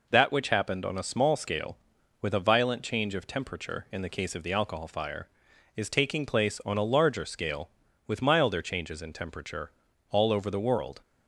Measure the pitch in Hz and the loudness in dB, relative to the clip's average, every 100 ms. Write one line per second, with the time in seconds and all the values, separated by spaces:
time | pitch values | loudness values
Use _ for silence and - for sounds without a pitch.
0 | _ 120 139 139 - 104 98 95 95 92 | _ 6 6 2 2 2 2 -2 -2 -4
1 | - 113 143 151 - 80 - - _ _ | -4 2 2 2 -2 -4 -4 -10 _ _
2 | _ _ 104 101 98 113 123 120 - 117 | _ _ 0 2 4 4 4 -2 -2 -2
3 | 107 98 - 135 135 - - - - 95 | -2 -4 -4 -6 -6 -10 -8 -8 -8 -6
4 | 92 - 95 90 85 98 104 80 80 - | -4 -4 -4 -4 -2 0 0 -6 -8 -6
5 | 73 73 - _ _ _ _ - 104 - | -6 -8 -12 _ _ _ _ -8 0 0
6 | 139 156 143 117 104 - 104 104 107 135 | 0 -2 0 2 2 -2 -2 0 2 4
7 | 160 113 76 - 82 73 - _ _ _ | 4 0 -8 -6 -4 -4 -8 _ _ _
8 | - 107 131 165 131 90 - 90 80 78 | -6 -2 2 4 4 0 -2 -6 -6 -8
9 | 80 78 82 78 71 80 73 _ _ _ | -10 -8 -8 -8 -10 -8 -10 _ _ _
10 | _ 104 110 104 101 101 113 117 67 - | _ 2 4 2 0 -2 0 0 -2 -10
11 | _ _ | _ _